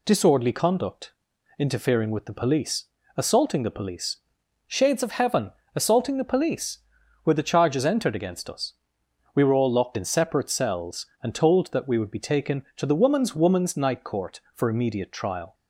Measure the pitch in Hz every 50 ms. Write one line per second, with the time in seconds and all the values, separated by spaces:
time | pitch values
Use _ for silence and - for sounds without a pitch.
0 | _ - 208 - - 180 143 131 117 120 113 - - 175 190 180 107 92 - _
1 | - - _ _ _ _ _ _ _ _ _ - 147 135 127 113 - - 123 113
2 | 110 107 110 104 - - 104 - - 123 151 156 117 - - - - _ _ _
3 | _ _ _ - 127 - - 233 311 - - 156 117 104 - - 101 95 87 -
4 | - - - _ _ _ _ _ _ _ _ _ _ _ - - 262 285 277 -
5 | 262 208 - - - 247 - 139 107 95 _ _ _ _ _ 151 - - 214 247
6 | 233 - 269 262 254 - - 262 311 330 151 - - - - _ _ _ _ _
7 | _ _ _ _ _ 160 156 147 151 - - 170 170 160 131 135 120 156 208 233
8 | - 151 107 101 98 92 90 - - - - - - - _ _ _ _ _ _
9 | _ _ _ _ _ _ _ 143 143 135 135 135 135 131 120 123 123 - - 107
10 | 92 - - 165 165 - - 143 - - - - 135 110 95 87 85 87 - -
11 | - _ _ _ - 120 - - 160 156 180 185 170 - - 131 - 135 123 113
12 | 113 - - 107 - - 147 143 135 - 143 143 - _ _ - - 139 147 156
13 | 233 269 294 277 262 208 - 156 160 208 185 180 180 175 - 151 139 135 123 -
14 | _ - - 101 92 85 - - _ _ _ - 127 117 110 117 123 117 110 101
15 | 92 _ - - - 101 92 90 85 - _ _ _